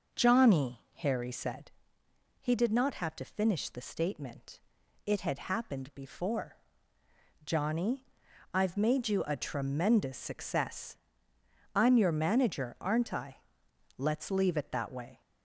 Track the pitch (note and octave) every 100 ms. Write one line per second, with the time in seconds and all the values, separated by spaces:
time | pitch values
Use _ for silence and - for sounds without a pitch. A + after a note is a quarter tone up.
0 | _ - A#3+ B3+ B3+ E3+ C3 A#2+ _ -
1 | D3 B2+ B2 - C3 A#2 - - _ _
2 | _ _ _ _ - A#3 A#3 A3+ C4+ -
3 | - - C3 - A3 E3+ - - - -
4 | E3+ - C3+ - - - _ _ _ _
5 | - G#3 F3+ C#3 - G3+ - C3+ C3 -
6 | C3+ - F#3 A3+ D3+ - _ _ _ _
7 | _ _ _ _ - D#3+ D3 D#3+ F#3+ C4+
8 | _ _ _ - - F#3+ F#3+ G3+ A3 C4
9 | A3+ G3+ - C#3+ - C#3+ C3+ C#3+ F#3 A#3
10 | C#3 - - - - D#3+ C3+ - - -
11 | _ _ _ _ _ _ _ G3 A#3+ B3
12 | F#3 D#3 D#3+ A#3 A#3+ - B2 - F#3 A#3
13 | A#3 D#3 C3+ - _ _ _ _ _ -
14 | C#3+ D3+ - F#3+ F#3+ D#3 - B2 A2 B2+
15 | B2 - _ _